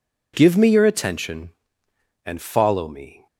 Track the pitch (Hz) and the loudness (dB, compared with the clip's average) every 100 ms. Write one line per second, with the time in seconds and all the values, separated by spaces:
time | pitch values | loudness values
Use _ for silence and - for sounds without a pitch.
0 | _ _ _ - 165 175 226 214 214 208 | _ _ _ 4 4 6 4 4 2 0
1 | 98 82 - 80 85 _ _ _ _ _ | -6 -8 -10 -12 -14 _ _ _ _ _
2 | _ _ - 85 - 117 107 98 80 71 | _ _ -14 -14 -4 0 0 -2 -6 -14
3 | 69 _ _ | -20 _ _